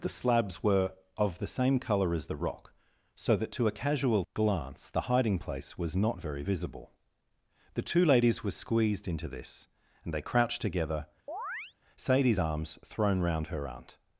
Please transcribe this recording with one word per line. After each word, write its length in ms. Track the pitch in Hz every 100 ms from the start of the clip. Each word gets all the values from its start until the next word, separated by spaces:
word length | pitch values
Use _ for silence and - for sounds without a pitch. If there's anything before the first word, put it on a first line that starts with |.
The 80 | 92
slabs 540 | - 123 117 104 -
were 300 | 107 98 92 - _
of 220 | - 104 85
the 160 | 101
same 240 | - 131 131
colour 380 | - 101 92
as 120 | 85
the 120 | 73 73
rock, 360 | 80 - - _ _ _ _ -
so 180 | -
that 160 | 101 107
to 160 | - 113
a 60 |
casual 520 | - 139 143 127 107 85
glance 560 | - 107 92 69 69 -
the 220 | 90 -
hiding 280 | 123 117 95
place 380 | - 69 - -
was 200 | 85 90
not 240 | 107 87
very 240 | 80 71
visible. 480 | 76 92 82 64 58 _ _ _ _ _ _ _ _
The 80 | -
two 240 | - 175
ladies 380 | 170 127 117 117
were 200 | 104 -
squeezed 440 | - 113 110 101 -
into 200 | 82 80
this, 400 | 65 62 - - _ _ _
and 80 | 85
they 80 | 78
crouched 400 | - 123 120 -
together, 460 | 104 87 78 78 76 _ - 784 554 906 - _ _ -
Sadie's 440 | - 131 127 95
arms 400 | 80 78 78 -
thrown 380 | - - 104 95
round 280 | 87 80 78
her 200 | 78 69
aunt. 300 | 62 - - _